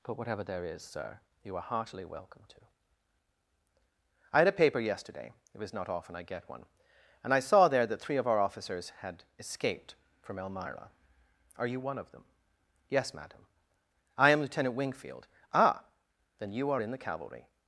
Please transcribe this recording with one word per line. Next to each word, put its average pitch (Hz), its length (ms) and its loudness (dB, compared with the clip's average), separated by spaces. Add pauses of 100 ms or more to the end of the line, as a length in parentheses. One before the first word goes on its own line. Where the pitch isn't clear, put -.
But 113 140 -8
whatever 113 260 -4
there 90 220 -6
is, 82 180 -10
sir, - 360 -10 (240)
you 95 120 -10
are 90 60 -4
heartily 110 440 -6
welcome 85 440 -14
to. - 60 -20 (1800)
I 143 60 6
had 170 80 8
a 196 40 6
paper 160 280 4
yesterday 101 520 -4 (220)
it - 40 -18
was 101 160 -8
not 95 160 -6
often 87 260 -6
I 87 80 -10
get 87 240 -10
one 60 180 -14 (580)
and 127 100 2
I 135 60 6
saw 185 280 8
there 131 180 4
that 104 160 -4
three 143 160 -2
of 123 100 0
our 110 120 4
officers 98 520 -2 (100)
had 90 220 -10 (140)
escaped - 580 -6 (260)
from 98 180 -10
Elmira. 92 500 -10 (680)
Are 120 100 -4
you 123 120 -4
one 135 180 -6
of 95 140 -12
them?" 65 140 -20 (640)
"Yes, 135 240 2
madam. - 320 -12 (720)
I 139 140 10
am 151 100 6
Lieutenant 131 340 -2
Wingfield." 127 520 -6 (260)
"Ah! 196 300 4 (560)
then 101 120 -8
you 135 200 -2
are 131 100 0
in 110 120 -2
the 131 60 -6
cavalry. 80 520 -10 (180)